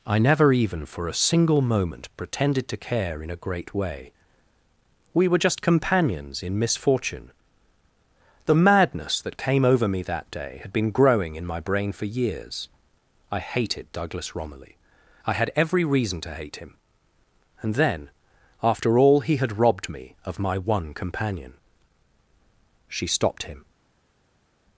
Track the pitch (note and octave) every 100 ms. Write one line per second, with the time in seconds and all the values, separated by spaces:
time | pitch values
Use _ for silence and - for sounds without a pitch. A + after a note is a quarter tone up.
0 | - G#2+ A#2+ D3+ D3+ B2+ G#2+ E2+ D2 -
1 | E2+ - - E3 E3 D3 B2+ G#2+ F2+ B1
2 | - - F2+ - C#3+ C3+ - A#2 - A#2+
3 | F#2 D#2 D#2+ F2 F#2+ F2 - G2 F#2+ C#2
4 | C2 _ _ _ _ _ _ _ _ _
5 | _ E3 F#3 E3+ F#3 - - E3 - F#3+
6 | D3+ D#2+ C#2+ - F2+ G2+ A#2 - - C3+
7 | - C2 A#1+ _ _ _ _ _ _ _
8 | _ _ _ _ - D#3 F#3+ G3+ E3+ D#2+
9 | D2+ - G2+ - - C3+ B2+ B2+ G#2+ F#2+
10 | F#2 E2 - - C#2+ B1+ G2+ A2 A2 G#2
11 | C3+ A2+ E2 D#2 F2 E2+ E2 G2 G2+ F#2+
12 | G#2 A#2+ A#2 C#2+ A#1 - - _ _ _
13 | _ _ _ G2+ - B2+ A2+ - - -
14 | E2+ F2 - E2+ D#2 C#2 - _ _ _
15 | _ _ - F#2+ A2+ - D#3+ F3+ D#3+ C#3
16 | A2 F2 D#2 D2+ D2+ - - _ _ _
17 | _ _ _ _ _ _ A2+ G#2+ D3+ E2
18 | C#2 _ _ _ _ _ A#2 A2 A#2 A#2
19 | C#3 C#3+ A2 C#3 B2+ G#2 A#2 F#2+ - C#2+
20 | B1+ - - F2+ G2 F#2+ F#2 G#2+ D#2 C#2+
21 | F#2 - G#2+ F2+ C2 B1+ _ _ _ _
22 | _ _ _ _ _ _ _ _ _ -
23 | F2+ - A2 - - C#2 _ _ _ _
24 | _ _ _ _ _ _ _